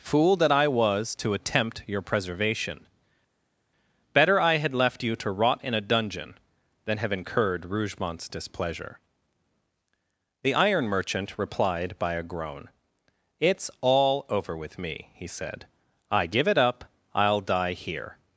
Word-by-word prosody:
Fool 160 +6 +4
that 160 -4 +4
I 145 +1 +6
was 115 -4 +1
to 105 -3 -1
attempt 115 +3 -1
your 100 -1 -4
preservation. 105 +2 -2 1.3
Better 185 +7 +7
I 165 -1 +5
had 155 -2 -1
left 125 0 +1
you 115 -1 0
to 105 - -4
rot 115 +6 +2
in 130 - -5
a 110 - +2
dungeon 105 -3 -1 0.5
than 110 -1 -1
have 110 -1 -3
incurred 90 -2 -1
Rougemont's 95 -3 -5
displeasure." - - -8 1.4
The 135 +1 +2
iron 190 -3 +4
merchant 95 -1 -3
replied 90 -3 -2
by 85 -1 -1
a 85 0 -4
groan. 80 -4 -9 0.7
"It's - - +2
all 135 +2 +4
over 100 -4 -3
with 80 -1 -12
me," - - -8
he - - -12
said. - - -9 0.4
"I 85 - +2
give 85 - +1
it 210 - +4
up 125 0 +3 0.3
I'll 105 +1 +3
die 90 -2 0
here!" 90 +1 -8
105 Hz, 145 wpm, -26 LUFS, 95-130 Hz, 1.4 s, Better